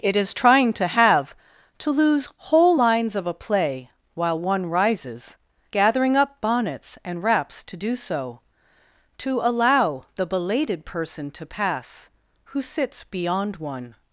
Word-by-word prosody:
It 200 0 +1
is 200 -1 +1
trying 250 -1 +6
to 185 -4 -1
have 230 +4 +4 0.4
to 300 - -2
lose 295 -1 +2
whole 340 +3 +5
lines 230 -6 +2
of 195 -3 -4
a 175 - -2
play 140 - -2 0.2
while 170 -1 -1
one 185 +1 -2
rises, 170 - -2 0.3
gathering 260 +6 +3
up 280 0 +2
bonnets 220 - -3
and 175 0 -8
wraps 225 0 0
to 185 - -12
do 215 +7 -3
so, 130 - -7 0.8
to 265 -3 -2
allow 235 - +2
the 185 - -2
belated 185 - -2
person 160 -4 -7
to 160 +2 -13
pass 195 +5 -5 0.4
who 280 - -5
sits 275 -1 -5
beyond 190 +2 -4
one. 130 -7 -10
205 Hz, 145 wpm, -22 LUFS, 170-245 Hz, 0.8 s, trying